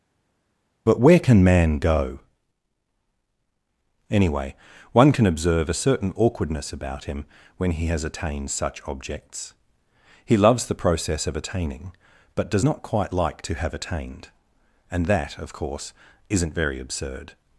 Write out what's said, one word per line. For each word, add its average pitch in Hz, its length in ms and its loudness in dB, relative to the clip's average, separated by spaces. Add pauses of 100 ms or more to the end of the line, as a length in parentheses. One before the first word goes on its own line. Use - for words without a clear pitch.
(880)
But 110 140 4
where 165 180 8
can 113 240 6
man 85 360 4
go? 69 400 -2 (1900)
Anyway, 73 460 0 (380)
one 135 180 8
can 123 140 2
observe 82 420 2
a 90 60 -4
certain 98 420 -2
awkwardness 80 560 -2
about 67 320 -10
him 71 220 -10 (320)
when 90 140 -2
he 80 160 -2
has 80 180 -2
attained 71 460 -8
such - 360 -6
objects. - 680 -12 (720)
He 120 120 4
loves 113 300 4
the 101 80 -4
process 82 520 -2
of 73 80 -6
attaining, 78 560 -8 (440)
but 87 140 -4
does 104 160 0
not 151 200 0
quite 101 300 -4
like 85 280 -2
to - 140 -8
have 80 180 -6
attained, 69 560 -10 (600)
and 87 160 -2
that, 85 320 -2
of 78 140 -14
course, - 420 -10 (340)
isn't 85 240 -2
very 73 260 -4
absurd. 65 540 -12 (260)